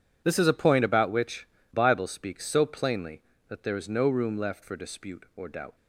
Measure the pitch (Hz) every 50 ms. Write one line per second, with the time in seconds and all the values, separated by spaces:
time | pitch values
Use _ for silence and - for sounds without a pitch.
0 | _ _ _ _ _ 170 170 - 180 160 156 - - 165 139 131 120 101 107 113
1 | 110 90 104 117 120 - - - - _ _ _ _ _ - 113 117 127 123 -
2 | 92 90 - - - 98 90 - - - - 147 151 147 - - - 131 120 101
3 | 87 80 78 - _ _ _ _ _ _ 104 - - 110 101 101 87 101 110 117
4 | 131 139 131 127 120 113 107 104 104 101 92 - - - 98 82 90 - - -
5 | - 98 90 87 - _ _ - 92 82 73 80 71 64 _ _ _